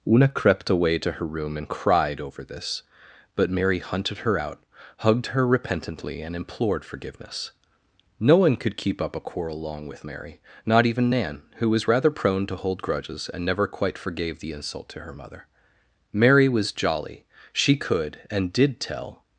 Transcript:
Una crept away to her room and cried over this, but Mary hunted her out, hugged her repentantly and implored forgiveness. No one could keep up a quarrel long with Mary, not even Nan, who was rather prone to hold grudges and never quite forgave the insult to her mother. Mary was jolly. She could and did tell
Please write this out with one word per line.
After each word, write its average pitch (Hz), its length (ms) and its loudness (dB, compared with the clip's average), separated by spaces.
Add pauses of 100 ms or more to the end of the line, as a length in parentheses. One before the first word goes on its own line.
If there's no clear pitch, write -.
Una 123 200 6
crept - 420 2
away 87 280 4
to 82 160 -2
her 82 140 -6
room 76 300 -6
and 76 100 -8
cried 78 520 2
over 69 240 -10
this, - 380 -10 (540)
but 90 160 2
Mary 92 280 2
hunted 95 400 -6
her 104 180 0
out, 76 240 -4 (400)
hugged 113 280 2
her 131 200 0
repentantly 78 760 -2
and 82 140 -6
implored 87 480 -4
forgiveness. - 640 -12 (720)
No 135 160 6
one 165 200 4
could - 200 -2
keep - 240 -2
up 78 140 -4
a 80 60 -4
quarrel 80 400 -8
long 76 260 -8
with - 180 -14
Mary, 76 340 -12 (260)
not 113 200 6
even 120 260 2
Nan, 85 340 -2 (140)
who 117 120 0
was 110 180 2
rather 131 240 4
prone 98 360 0
to 95 80 -6
hold 92 280 -4
grudges 76 520 -6
and 87 120 -6
never 92 220 0
quite - 320 -4
forgave 85 400 -6
the 80 140 -8
insult - 360 -10
to - 120 -14
her - 120 -14
mother. - 340 -16 (680)
Mary 135 340 8
was 113 240 2
jolly. - 540 -4 (260)
She - 260 4
could 82 420 -2 (100)
and 95 240 -2
did 127 280 2
tell - 440 -10 (140)